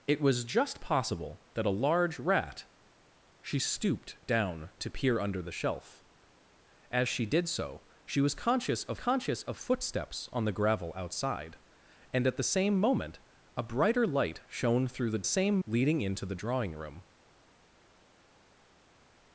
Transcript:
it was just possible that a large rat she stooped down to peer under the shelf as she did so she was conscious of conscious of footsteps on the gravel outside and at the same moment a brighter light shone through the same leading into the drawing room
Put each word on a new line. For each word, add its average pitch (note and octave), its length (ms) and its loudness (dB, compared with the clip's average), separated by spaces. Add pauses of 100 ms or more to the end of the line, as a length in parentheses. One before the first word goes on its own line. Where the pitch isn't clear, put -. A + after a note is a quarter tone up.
it D3 140 2
was B2+ 240 4
just G#3+ 360 0
possible E2 600 -2 (120)
that A2 120 -2
a G2 140 4
large E3 400 2
rat C3 460 -2 (800)
she - 140 -2
stooped - 600 -2 (100)
down F#2 500 0
to - 140 -6
peer B2 280 2
under F#2+ 220 -2
the E2+ 100 -8
shelf - 520 -6 (840)
as B2 200 2
she - 160 0
did D#3+ 220 2
so C#2+ 360 -6 (200)
she - 180 0
was C#3+ 140 2
conscious A#3+ 500 0
of A#2 120 -4
conscious B3 480 -2
of - 120 -6
footsteps - 760 -4
on A#2 140 0
the G#2+ 80 2
gravel G#2 420 2
outside F#2 640 -6 (560)
and B2+ 140 2
at B2+ 100 2
the C3 60 -2
same G3 380 2
moment F3 400 0 (340)
a C3+ 80 -2
brighter F3 420 2
light C3 440 0
shone B2 380 2
through A#2+ 240 0
the G#2 140 0
same F#3+ 420 2
leading B2+ 360 2
into G2 240 -2
the F#2 100 -4
drawing A2+ 380 -2
room D#2 300 -10 (2250)